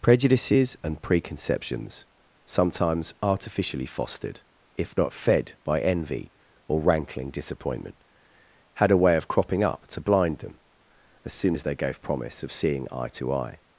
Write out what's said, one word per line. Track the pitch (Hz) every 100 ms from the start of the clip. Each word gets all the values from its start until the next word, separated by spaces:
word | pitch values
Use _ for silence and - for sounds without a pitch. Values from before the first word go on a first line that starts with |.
Prejudices | - 120 135 127 - 135 131 -
and | 80 78
preconceptions, | - 87 - 73 - - - 58 53 - - _ _ _
sometimes | - - 90 - 85 82 80 -
artificially | 104 95 - - 92 69
fostered, | 64 - - - - - _ _ _
if | - 85 -
not | 76
fed | - - 87 58 -
by | - 76
envy | 87 87 80 60 50 _ _ _ -
or | 78
rankling | 80 80 71 - 69
disappointment | 71 - - 71 58 50 - _ _ _ _ _ _ _
had | - 98
a | 95
way | 90 82
of | -
cropping | - - 95
up | 101 - -
to | -
blind | 80 101 87 71
them | 92 - _ _ _ _ _ _
as | -
soon | - 95
as | 76
they | 73
gave | 71 69 69
promise | - 69 58 -
of | 69
seeing | - 82 69 64
eye | 64 60
to | - 65
eye. | 67 58 50 _